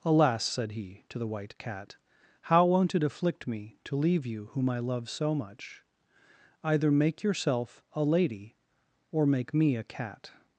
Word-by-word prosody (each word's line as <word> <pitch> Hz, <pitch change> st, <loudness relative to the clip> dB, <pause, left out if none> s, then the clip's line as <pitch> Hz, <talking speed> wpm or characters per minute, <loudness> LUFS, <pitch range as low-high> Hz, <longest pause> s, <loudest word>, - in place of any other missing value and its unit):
"Alas!" 155 Hz, -8 st, +5 dB
said 115 Hz, -4 st, -2 dB
he 100 Hz, -3 st, -11 dB
to 125 Hz, -, -8 dB
the 115 Hz, -, -3 dB
white 105 Hz, 0 st, -8 dB
cat, 100 Hz, -4 st, -10 dB, 0.5 s
"how 170 Hz, +1 st, +7 dB
won't 185 Hz, +1 st, +4 dB
it 175 Hz, -, +3 dB
afflict 170 Hz, +4 st, -2 dB
me 110 Hz, -3 st, -8 dB
to 140 Hz, -, -6 dB
leave 160 Hz, +1 st, +2 dB
you, 110 Hz, -3 st, -7 dB
whom 130 Hz, -2 st, 0 dB
I 125 Hz, -1 st, -1 dB
love 120 Hz, -1 st, -4 dB
so 155 Hz, 0 st, -1 dB
much! 105 Hz, -9 st, -8 dB, 0.8 s
Either 155 Hz, -1 st, +3 dB
make 150 Hz, +2 st, +3 dB
yourself 145 Hz, -, -1 dB
a 150 Hz, -, -2 dB
lady, 145 Hz, -, +1 dB, 0.6 s
or 155 Hz, -2 st, +2 dB
make 140 Hz, +2 st, +1 dB
me 155 Hz, -4 st, +4 dB
a 110 Hz, -, -5 dB
cat." -, -, -10 dB
140 Hz, 170 wpm, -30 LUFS, 115-155 Hz, 0.8 s, how